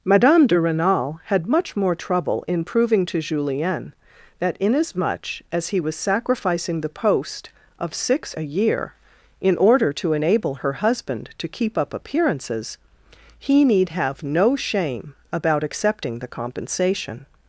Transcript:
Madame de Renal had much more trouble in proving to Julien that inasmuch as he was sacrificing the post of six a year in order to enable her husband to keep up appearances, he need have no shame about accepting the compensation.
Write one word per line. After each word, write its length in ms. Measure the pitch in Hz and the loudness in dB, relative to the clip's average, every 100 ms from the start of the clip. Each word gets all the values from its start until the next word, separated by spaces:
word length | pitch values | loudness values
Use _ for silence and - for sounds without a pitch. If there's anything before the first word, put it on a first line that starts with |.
Madame 440 | 180 196 247 339 277 | 4 6 6 6 6
de 120 | 180 | 4
Renal 600 | 165 160 175 180 131 160 | 2 2 2 2 0 -6
had 200 | - 196 | -2 -2
much 300 | 170 311 - | 2 -2 0
more 180 | 208 190 | -2 0
trouble 500 | 170 - 180 139 110 - | -2 0 -2 0 -2 -2
in 160 | 175 | -4
proving 420 | 165 233 233 214 | 0 0 2 2
to 160 | 180 170 | 2 -2
Julien 720 | 151 151 143 135 175 147 135 _ _ - - _ | -2 -2 -2 -2 -2 -4 -6 _ _ -20 -20 _
that 180 | 180 - | -4 0
inasmuch 680 | 202 269 330 180 147 87 - - _ | 0 2 0 -2 -2 -4 -8 -12 _
as 180 | 175 170 | -6 -2
he 100 | 196 | -2
was 160 | 151 | -2
sacrificing 840 | 156 - 202 233 254 190 175 - 165 | -4 -2 -2 0 -2 0 -2 -2 -4
the 80 | 151 | -4
post 640 | - 220 156 147 - - _ _ _ | 0 2 2 0 -12 -16 _ _ _
of 160 | 170 | -8
six 400 | - - 294 - | -4 0 -2 -2
a 80 | - | -8
year 520 | 151 156 226 131 - _ _ _ _ _ | -4 0 0 0 -4 _ _ _ _ _
in 160 | 190 180 | 0 4
order 340 | 202 247 165 | 4 4 2
to 220 | 147 160 | 0 -2
enable 400 | 151 156 220 160 135 | 0 2 2 0 -2
her 180 | 143 | -4
husband 540 | 135 214 247 - 117 - - | 0 0 0 -4 -6 -8 -10
to 120 | - | -10
keep 280 | - 220 180 | -4 -2 -2
up 160 | 147 | -4
appearances, 880 | 104 - 302 330 147 - 113 107 - _ _ _ - - - | -6 -4 0 0 -2 -4 -6 -6 -14 _ _ _ -20 -20 -10
he 240 | - 277 | 2 4
need 280 | 277 196 185 | 6 4 2
have 320 | 165 135 135 | 0 -2 -2
no 340 | 143 156 208 269 | -2 2 2 2
shame 560 | - 202 160 120 143 - _ | -2 -2 -2 -4 -8 -18 _
about 300 | 170 165 151 | -2 0 0
accepting 580 | 147 - 208 214 135 117 | -2 -2 -2 -2 -6 -6
the 80 | 120 | -8
compensation. 1000 | - 120 - - - 185 196 - 117 139 _ | -8 -6 -6 -8 -2 0 0 -6 -12 -14 _